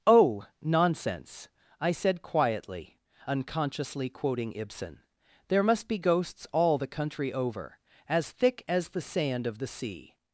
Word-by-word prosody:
"Oh, 115 Hz, -, +8 dB
nonsense!" 165 Hz, +1 st, 0 dB, 0.3 s
I 170 Hz, +3 st, +2 dB
said 185 Hz, 0 st, 0 dB
quietly, 105 Hz, -, -1 dB, 0.3 s
unconsciously 140 Hz, -1 st, -3 dB
quoting 125 Hz, -4 st, -3 dB
Ibsen. 105 Hz, -1 st, -9 dB, 0.4 s
"There 195 Hz, +1 st, +4 dB
must 225 Hz, +1 st, +3 dB
be 220 Hz, -, -1 dB
ghosts 175 Hz, -1 st, +1 dB
all 160 Hz, 0 st, +4 dB
the 135 Hz, -1 st, -4 dB
country 150 Hz, -3 st, -4 dB
over, 125 Hz, -7 st, -4 dB, 0.3 s
as 165 Hz, +1 st, +1 dB
thick 250 Hz, -2 st, +2 dB
as 175 Hz, -1 st, 0 dB
the 180 Hz, -, -4 dB
sand 135 Hz, -8 st, -2 dB
of 110 Hz, -3 st, -4 dB
the 135 Hz, -, -5 dB
sea." -, -, -9 dB
150 Hz, 140 wpm, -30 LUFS, 130-175 Hz, 0.4 s, Oh